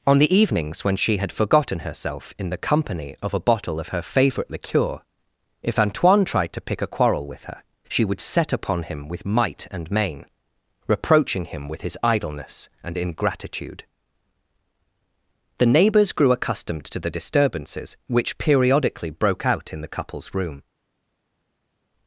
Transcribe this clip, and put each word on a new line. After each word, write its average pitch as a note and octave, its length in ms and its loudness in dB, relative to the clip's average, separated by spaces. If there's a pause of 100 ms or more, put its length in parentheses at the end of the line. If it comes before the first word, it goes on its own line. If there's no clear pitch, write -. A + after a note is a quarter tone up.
On C#3 100 6
the D#3 180 4
evenings F2 480 2
when G2 120 2
she G#2+ 220 0
had G2 140 -2
forgotten A2 480 2
herself D2+ 600 -6
in F#2 100 -4
the E2+ 80 -4
company F#2 640 -2
of G2+ 140 -4
a F#2+ 40 0
bottle F#2 400 0
of D#2+ 100 -6
her F2+ 120 -2
favourite - 480 0
liqueur, F2 520 -2 (600)
if - 160 -2
Antoine F3 460 4
tried F2 300 0
to - 80 -6
pick - 200 -6
a F#2+ 60 -2
quarrel F2+ 400 0
with C#2 180 -12
her, - 180 -12 (260)
she - 160 2
would G2 160 -2
set - 320 2
upon F2+ 300 -2
him D2 260 -8
with E2+ 160 -8
might G#2 460 0
and E2+ 200 -6
main, F#2 340 -2 (600)
reproaching A2 560 2
him C#2+ 240 -8
with D#2 140 -8
his F2 200 -4
idleness D#2+ 680 -2 (120)
and E2+ 160 -6
ingratitude. F2 920 -4 (1700)
The B2+ 80 4
neighbours G3 480 4
grew C3+ 180 4
accustomed F#2 540 -2
to - 140 -6
the F2 100 -2
disturbances - 960 0
which A#2 320 0
periodically C3 720 2
broke G2 380 0
out G#2+ 260 -2
in D#2+ 80 -6
the D2+ 60 -6
couple's - 480 -8
room. D#2+ 260 -4 (1500)